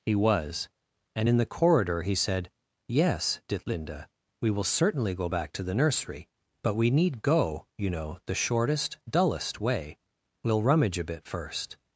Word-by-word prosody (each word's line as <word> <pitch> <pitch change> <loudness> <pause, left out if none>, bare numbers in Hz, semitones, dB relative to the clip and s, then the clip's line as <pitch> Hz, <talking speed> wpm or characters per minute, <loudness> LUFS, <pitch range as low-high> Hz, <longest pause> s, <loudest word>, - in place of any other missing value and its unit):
He 110 - +2
was; 100 -7 +1 0.5
and 110 +1 +2
in 120 0 +5
the 120 - +3
corridor 110 - +3
he 100 +1 -1
said: 95 -1 0 0.4
"Yes, - - +2
Ditlinde, 75 -2 -5 0.3
we 115 - +2
will 100 -1 -1
certainly 120 - +2
go 90 -1 -3
back 85 -4 -4
to 95 - -5
the 90 +1 -4
nursery, 145 +3 0 0.3
but 105 - 0
we 115 +2 +3
need 145 -4 +2
go, 140 - +1
you 100 -2 -2
know, 80 -3 -6
the - - -3
shortest, 120 +6 +1
dullest 175 +1 +1
way. 105 - -2 0.5
We'll 110 -2 +2
rummage 130 - +4
a - - -1
bit 80 -1 -9
first. - - -6
105 Hz, 165 wpm, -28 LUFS, 90-125 Hz, 0.5 s, in